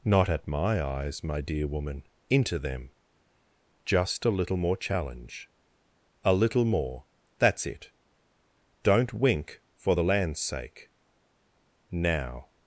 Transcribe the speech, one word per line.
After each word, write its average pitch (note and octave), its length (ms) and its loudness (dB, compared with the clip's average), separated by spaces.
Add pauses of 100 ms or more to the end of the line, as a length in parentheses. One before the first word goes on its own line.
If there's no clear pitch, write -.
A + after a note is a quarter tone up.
Not F#2+ 260 4
at D#2+ 180 -2
my E2 360 0
eyes, C#2 400 -4
my D2+ 180 -4
dear D2+ 260 -4
woman, C#2+ 400 -6 (220)
into B2 280 2
them! C2 340 -6 (920)
Just - 400 0
a A#2 60 4
little F#2 260 0
more F2 200 0
challenge B1+ 720 -6 (760)
a F#2+ 120 6
little A2+ 300 2
more! C#2 420 -2 (300)
That's - 280 2
it. - 260 -10 (920)
Don't G#2+ 300 2
wink, A2 480 0 (120)
for F#2 220 0
the E2+ 80 2
land's F2+ 380 0
sake! - 500 -8 (1000)
Now!" D#2 560 -2 (180)